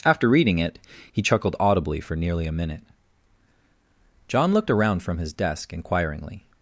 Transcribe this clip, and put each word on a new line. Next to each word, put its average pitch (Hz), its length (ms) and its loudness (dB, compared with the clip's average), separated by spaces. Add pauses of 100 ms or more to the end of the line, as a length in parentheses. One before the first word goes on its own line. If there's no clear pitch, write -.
After 156 240 4
reading 120 300 4
it, 82 220 -2 (320)
he 107 120 -2
chuckled 101 380 0
audibly 87 400 2
for - 160 -8
nearly 85 300 -2
a 80 60 -4
minute. 80 300 -6 (1500)
John 160 260 2
looked 214 160 0
around 107 300 2
from 87 180 -4
his 80 160 -6
desk 82 400 -4
inquiringly. 82 720 -4 (180)